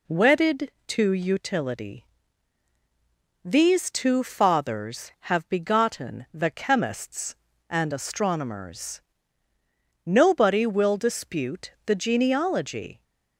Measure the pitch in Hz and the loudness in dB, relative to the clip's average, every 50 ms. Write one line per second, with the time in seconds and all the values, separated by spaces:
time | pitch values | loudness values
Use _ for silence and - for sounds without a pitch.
0 | _ _ 160 165 208 262 294 294 320 320 311 269 302 - _ _ _ - - - | _ _ 0 4 6 6 6 6 4 0 0 -2 -6 -10 _ _ _ -6 -2 0
1 | 220 196 190 185 180 185 190 190 - - - 170 143 127 123 - 107 101 101 120 | 0 0 0 -2 -2 -2 -4 -4 -4 -4 -4 -4 -2 -4 -6 -6 -8 -12 -12 -16
2 | _ _ _ _ _ _ _ _ _ _ _ _ _ _ _ _ _ _ _ _ | _ _ _ _ _ _ _ _ _ _ _ _ _ _ _ _ _ _ _ _
3 | _ _ _ _ _ _ _ _ _ 180 190 294 330 349 370 349 - - - - | _ _ _ _ _ _ _ _ _ 0 4 4 6 6 4 2 0 -4 -8 -2
4 | - 254 254 254 247 - - - 214 185 170 151 143 131 113 107 104 110 120 - | 0 2 2 2 -2 -4 0 2 4 4 4 2 0 -2 -6 -6 -6 -10 -12 -14
5 | - - _ _ - - 185 170 - _ 185 180 165 - 214 220 226 226 - - | -16 -18 _ _ -4 -2 -2 -2 0 _ -4 -4 0 2 2 2 2 2 -2 -8
6 | 135 113 110 110 123 _ - 156 170 160 _ - - - 277 247 160 110 - - | -12 -10 -10 -14 -14 _ -6 -2 -2 -2 _ -4 0 0 2 2 2 -2 -6 -10
7 | - - - - - - - _ _ _ _ _ _ _ 170 165 160 156 147 131 | -14 -12 -12 -10 -10 -10 -12 _ _ _ _ _ _ _ -2 -2 -2 -2 -4 -6
8 | - - - - 214 190 175 156 143 120 107 98 95 90 85 - - - - - | -8 -10 -4 -2 -2 -2 -2 -2 -4 -6 -8 -10 -12 -12 -12 -12 -12 -12 -14 -14
9 | _ _ _ _ _ _ _ _ _ _ _ _ _ _ _ _ _ _ _ _ | _ _ _ _ _ _ _ _ _ _ _ _ _ _ _ _ _ _ _ _
10 | _ 170 180 240 311 381 349 - 220 190 190 214 233 233 190 202 202 202 208 196 | _ 2 4 6 6 6 6 4 4 4 4 2 0 0 0 2 2 2 0 0
11 | 226 233 - - - _ - 156 127 120 139 - - - _ _ _ - 214 185 | -2 -4 -4 -4 -12 _ -6 -6 -4 -4 -6 -10 -14 -20 _ _ _ -2 -2 -2
12 | - 226 233 240 254 254 262 277 330 381 339 202 143 - - 113 92 90 - _ | 0 0 2 2 2 2 0 0 -2 -2 -2 -4 -4 -6 -8 -10 -10 -12 -16 _
13 | _ _ _ _ _ _ _ | _ _ _ _ _ _ _